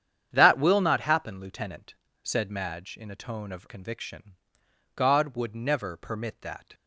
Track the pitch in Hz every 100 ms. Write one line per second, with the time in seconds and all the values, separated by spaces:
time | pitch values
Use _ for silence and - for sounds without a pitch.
0 | _ _ _ 120 170 135 151 202 175 131
1 | 147 156 - 95 95 - 101 82 - -
2 | _ _ - 120 101 101 92 85 92 -
3 | 107 98 - 113 101 92 - 101 92 117
4 | - 80 - - _ _ _ _ _ -
5 | 131 143 151 120 117 110 123 143 98 85
6 | - 110 113 - 82 78 _ -